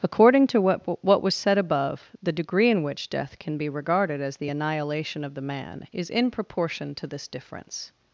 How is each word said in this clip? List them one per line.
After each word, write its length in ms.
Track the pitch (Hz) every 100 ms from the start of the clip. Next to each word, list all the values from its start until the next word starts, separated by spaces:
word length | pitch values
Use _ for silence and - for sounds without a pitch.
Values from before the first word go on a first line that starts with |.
According 440 | 175 - 226 269 269
to 140 | 226
what 200 | 185 180 - 170
what 160 | 190 202
was 140 | 190
said 240 | - 202 202
above, 500 | 175 147 139 165 - -
the 80 | 175
degree 380 | 156 160 180 233
in 120 | 208
which 280 | 147 139 -
death 280 | 139 139 -
can 180 | - 151
be 120 | 147
regarded 500 | 143 143 180 190 143
as 180 | 139 139
the 120 | 143
annihilation 760 | 147 151 156 147 147 156 156 147
of 80 |
the 80 | 139
man 420 | 139 139 135 - -
is 180 | 220 170
in 220 | 233 247
proportion 640 | 233 202 - 165 - 147 143
to 120 | 147
this 200 | 143 -
difference. 640 | 127 - - - - - _ _